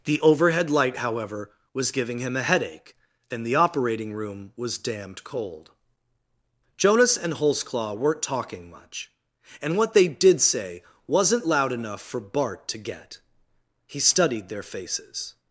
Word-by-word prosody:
The 150 0 0
overhead 165 +2 +4
light, 135 -4 +2
however, 105 -3 -6 0.2
was 130 -1 -1
giving 120 -2 -4
him 125 0 -5
a 130 - -1
headache - - -1 0.4
and 115 -2 -7
the 120 - -1
operating 120 -10 +1
room 100 -2 -10
was 120 -1 -4
damned 105 -5 -9
cold. 80 - -10 1.1
Jonas 235 +5 +6
and 170 -6 -4
Holsclaw 125 -8 -2
weren't 150 +8 -1
talking 85 -1 -5
much, 85 - -13 0.5
and 160 +6 -3
what 225 0 +1
they 190 -3 +7
did 180 +3 +4
say 90 -1 +2 0.2
wasn't 205 +2 +3
loud 140 -5 +2
enough 110 -5 -7
for 125 - -7
Bart 120 +5 -5
to 110 - -3
get. 105 - -13 0.7
He 145 - -12
studied 120 - +4
their - - -9
faces. - - -7
125 Hz, 145 wpm, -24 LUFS, 110-155 Hz, 1.1 s, they